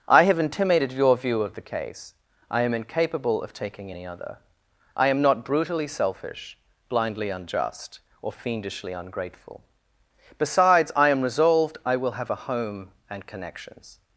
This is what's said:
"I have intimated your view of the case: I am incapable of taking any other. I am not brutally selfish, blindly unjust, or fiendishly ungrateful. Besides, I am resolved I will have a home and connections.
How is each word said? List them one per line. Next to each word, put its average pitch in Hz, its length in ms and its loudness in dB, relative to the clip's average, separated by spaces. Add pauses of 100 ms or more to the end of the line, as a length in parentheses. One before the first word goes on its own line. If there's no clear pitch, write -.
"I 147 160 10
have 180 160 4
intimated 160 520 2
your 131 240 6
view 120 260 -2
of 101 140 -4
the - 60 -10
case: - 520 -10 (360)
I 120 120 0
am 120 120 0
incapable 120 680 -2
of - 120 -12
taking 101 380 -10
any 90 180 -12
other. 90 320 -12 (580)
I 135 120 4
am 135 140 2
not 139 220 4
brutally 156 420 -2
selfish, - 720 -6 (300)
blindly 107 420 -2
unjust, 87 680 -6 (220)
or 107 100 -6
fiendishly 101 600 -8
ungrateful. 90 720 -10 (760)
Besides, 175 580 4
I 147 140 6
am 135 120 2
resolved 156 600 2
I 127 120 2
will 127 160 -2
have 117 180 -8
a 107 40 0
home 104 560 -6 (200)
and 101 160 -10
connections. - 720 -14 (200)